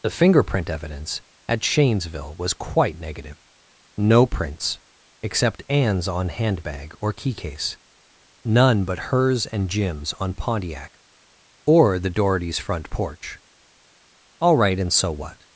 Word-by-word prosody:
The - - 0
fingerprint 160 - +4
evidence 75 -2 -7 0.3
at 115 -1 0
Shanesville 85 - 0
was 90 +1 -2
quite 80 - -1
negative: 80 -2 -12 0.6
no 110 +4 +6
prints 80 - -4 0.4
except - - 0
Ann's 110 -11 +1
on 90 0 -3
handbag 85 -8 -5
or 105 0 -2
key 130 0 -5
case, 75 -5 -6 0.7
none 120 -2 +5
but 90 -1 -6
hers 130 -3 +2
and 100 -4 -4
Jim's 85 -7 -3
on 95 -1 -5
Pontiac 90 - -6 0.7
or 150 - +6
the 95 +1 -3
Dohertys' 90 -3 0
front - - -6
porch. - - -7 1.0
All 170 -1 +5
right 95 -5 +3
and 90 -2 -2
so 85 - +5
what? 75 -1 -12
95 Hz, 130 wpm, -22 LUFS, 85-115 Hz, 1.0 s, no